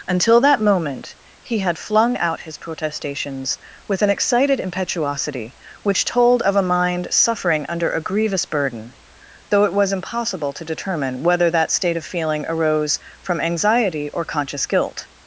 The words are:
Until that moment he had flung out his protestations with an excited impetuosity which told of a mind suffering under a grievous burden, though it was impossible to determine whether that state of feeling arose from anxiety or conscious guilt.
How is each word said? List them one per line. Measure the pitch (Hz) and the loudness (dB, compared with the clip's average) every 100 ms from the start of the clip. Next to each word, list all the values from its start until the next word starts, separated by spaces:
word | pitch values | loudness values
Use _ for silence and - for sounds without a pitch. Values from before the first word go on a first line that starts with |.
| - | -2
Until | 185 220 233 | 0 6 6
that | 269 240 | 6 4
moment | 214 190 156 127 - - - - | 4 2 0 -6 -12 -18 -20 -20
he | - 226 | -4 -2
had | 190 | 0
flung | 165 - 214 233 247 | -4 0 2 4 2
out | 170 160 | 0 -2
his | 165 - | -8 -12
protestations | - 160 156 - 143 143 143 135 131 - - - - | -10 -6 -6 -4 -6 -6 -6 -6 -6 -8 -10 -20 -6
with | 190 | 0
an | 202 | 2
excited | 196 - 247 277 262 | 2 2 2 2 0
impetuosity | 190 190 185 180 147 143 - 135 113 - - - | -2 -4 -4 -2 -2 -2 -4 -6 -8 -12 -20 -4
which | 208 190 | -2 0
told | - 247 240 247 | 0 4 4 4
of | - | 4
a | 196 | 2
mind | 185 180 180 180 175 | 2 2 2 -2 -2
suffering | - - 226 180 156 - | 2 2 2 0 0 -2
under | 170 165 | -2 0
a | 160 | -2
grievous | 156 202 220 190 | -2 0 0 -2
burden, | - 151 139 117 113 - - - - - - | -2 -2 -2 -4 -12 -18 -20 -20 -20 -20 0
though | 202 | 4
it | 202 | 4
was | 202 196 | 2 2
impossible | 190 - 233 226 175 143 | 0 -4 -4 -4 -4 -4
to | 139 160 | -6 -8
determine | 156 196 170 135 127 | -6 -4 -2 -2 0
whether | 165 175 175 | 0 4 4
that | 165 160 | 2 0
state | - 180 165 | 0 -2 -2
of | - | -4
feeling | 175 160 151 - | -4 -2 -2 -2
arose | 165 156 156 151 - - - | 0 2 2 0 -4 -8 -14
from | - 170 | -4 -2
anxiety | 165 170 208 233 214 160 147 | 0 0 2 2 2 -2 -6
or | - | -4
conscious | 160 160 143 143 - | -4 -4 -4 -6 0
guilt. | 190 127 - - - | 0 0 -6 -16 -20